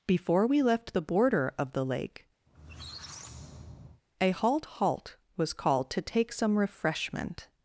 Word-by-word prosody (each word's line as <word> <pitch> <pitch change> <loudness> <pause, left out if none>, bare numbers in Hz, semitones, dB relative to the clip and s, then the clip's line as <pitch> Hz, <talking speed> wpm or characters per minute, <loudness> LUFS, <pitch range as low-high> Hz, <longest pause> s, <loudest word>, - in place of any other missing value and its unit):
Before 185 +2 +3
we 285 +2 +4
left 230 -2 +1
the 185 - +1
border 170 - +2
of 140 -2 -3
the 135 -1 -1
lake, 130 -1 -6 2.0
a 185 0 +5
halt 245 +11 +1
halt - - -3 0.2
was 160 -2 -1
called 130 -1 0
to 190 - -2
take 230 +6 -1
some 220 -3 +1
refreshment. 195 -6 -3
190 Hz, 135 wpm, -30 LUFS, 155-230 Hz, 2.0 s, a